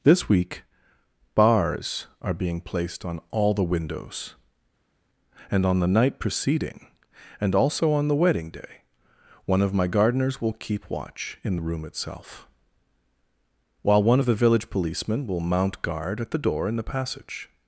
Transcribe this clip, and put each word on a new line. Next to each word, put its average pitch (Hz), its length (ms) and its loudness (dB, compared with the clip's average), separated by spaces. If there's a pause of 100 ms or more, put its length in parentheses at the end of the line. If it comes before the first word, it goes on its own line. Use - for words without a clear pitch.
This 165 240 6
week 90 360 0 (720)
bars 107 720 2 (140)
are 95 120 -4
being 87 260 -2
placed 87 460 -6
on 85 240 -6
all 104 240 0
the 101 100 0
windows, 82 720 -4 (1160)
and 95 160 2
on 92 140 2
the 87 80 2
night 117 320 2
preceding, - 680 -4 (540)
and 98 160 0
also 147 340 2
on 147 160 0
the 147 100 0
wedding 123 360 0
day, - 300 -18 (640)
one 95 160 4
of 98 120 0
my 92 140 2
gardeners 120 520 0
will 113 120 -2
keep - 380 -6
watch - 520 -8
in 95 140 -2
the 87 80 -2
room 82 240 -4
itself, - 640 -12 (1300)
while 104 220 4
one 120 160 6
of 135 80 2
the 120 80 2
village 113 380 2
policemen 104 560 -2
will 92 120 -2
mount 90 440 0
guard 82 360 -4
at 117 120 -6
the 160 80 -2
door 85 280 0
in 113 100 -2
the 110 120 -6
passage. - 600 -8 (180)